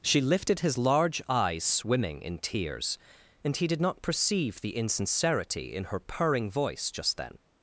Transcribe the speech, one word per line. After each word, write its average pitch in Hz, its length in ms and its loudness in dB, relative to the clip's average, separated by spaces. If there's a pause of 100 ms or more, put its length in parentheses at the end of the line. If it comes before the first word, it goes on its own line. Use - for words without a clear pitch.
She - 200 4
lifted 175 400 2
his 147 160 2
large 147 520 2
eyes 95 340 2
swimming 104 580 0
in 85 180 -6
tears, 76 580 -4 (460)
and 143 140 0
he 175 100 0
did 160 140 0
not 180 220 0
perceive 165 580 0
the 110 160 -4
insincerity 101 1000 0
in 95 100 -4
her 95 140 -4
purring 131 520 0
voice 110 400 -2
just - 260 -4
then. 62 220 -10 (240)